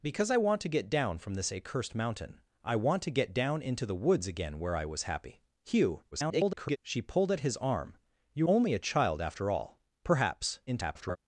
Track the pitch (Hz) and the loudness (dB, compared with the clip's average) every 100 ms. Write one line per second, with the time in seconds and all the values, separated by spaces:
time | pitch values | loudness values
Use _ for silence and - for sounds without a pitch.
0 | 147 143 214 247 202 208 175 151 101 151 | -4 0 2 4 4 2 2 0 2 2
1 | 120 82 - 95 - 95 - 135 - 113 | 2 -2 -4 -2 -2 -4 -4 -4 -2 -2
2 | 117 110 - - _ _ - 117 120 185 | -2 -4 -10 -14 _ _ -2 2 2 0
3 | 170 131 123 92 131 156 131 123 107 90 | 0 0 0 0 0 0 -2 -2 -2 0
4 | 131 185 92 85 80 73 87 82 78 76 | 2 2 0 -4 -6 -4 -2 -2 -2 -6
5 | - 76 65 - _ _ - 233 120 76 | -4 -4 -6 -18 _ _ -2 2 2 0
6 | _ - 156 160 196 - - 143 - 123 | _ -4 -2 2 0 0 -4 -4 -2 -6
7 | - 185 190 147 135 110 135 104 71 - | 0 0 0 0 -2 -2 -2 -2 -4 -14
8 | _ _ _ 143 160 214 233 107 - 151 | _ _ _ 0 4 6 4 0 0 2
9 | 110 78 82 - 101 92 - _ _ _ | 2 0 -4 -2 -2 -2 -4 _ _ _
10 | - 151 107 - - - - 123 80 - | 2 4 4 0 -6 -6 -6 -2 -2 -4
11 | - 87 | -6 -6